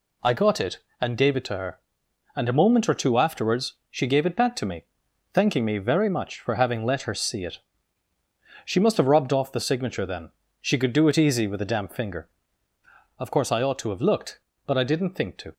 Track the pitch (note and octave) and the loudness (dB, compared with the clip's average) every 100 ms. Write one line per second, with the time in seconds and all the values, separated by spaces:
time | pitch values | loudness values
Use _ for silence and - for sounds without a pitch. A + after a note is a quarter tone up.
0 | _ _ B2 B2 G#3 G3+ F#2 - _ _ | _ _ -2 2 2 2 -4 -6 _ _
1 | A#2+ A#2+ C#3 C3 - F#2+ F#2+ - _ _ | -6 2 2 2 -4 -6 -6 -10 _ _
2 | _ _ _ - A#2+ B2+ G3+ A#3+ F#3 C#3 | _ _ _ -4 0 4 4 4 2 0
3 | C3+ A#2 D#3+ - A2 A#2+ B2+ _ _ - | 2 2 0 0 -2 0 -4 _ _ -6
4 | C3 C#3 E3+ F3 A#3+ A#3 G2+ E2+ _ _ | 0 2 2 0 -2 -2 -6 -8 _ _
5 | _ _ _ - G#3 C#3+ A2 G#2 G2 D#3+ | _ _ _ 2 2 2 0 -2 0 0
6 | G#3+ E3 F#2+ - - A2 B2 A#2 A2+ C3+ | 0 -2 -6 -8 -6 0 0 0 -2 -2
7 | - G#2 - G#2+ F2 - _ _ _ _ | -4 -6 -6 -6 -8 -10 _ _ _ _
8 | _ _ _ _ _ - - F3+ G#3+ - | _ _ _ _ _ -20 -2 2 2 4
9 | C3+ D3+ C3 C#3 C3 A#2+ - C3 B2 - | 4 4 4 -2 -2 -6 -2 -2 -2 -4
10 | F#2 F2+ D#2+ _ _ _ - C#3 B2 C3 | -6 -6 -10 _ _ _ -2 0 2 4
11 | D#3 D3+ D3+ A#2+ G#2 G2+ G2+ A2 G2 - | 4 4 2 2 -2 -2 -2 -4 -4 -6
12 | A2 E2 - _ _ _ _ _ _ - | -6 -8 -12 _ _ _ _ _ _ -20
13 | _ _ B2+ D3+ B2 A2+ C3+ B2+ A2 F#2+ | _ _ -2 0 0 0 0 -2 -4 -2
14 | E3 F3+ - - _ _ - C3 B2 D#3+ | 0 0 -4 -18 _ _ -4 -2 0 -2
15 | F#3 - G2+ - - | -2 -4 -6 -8 -18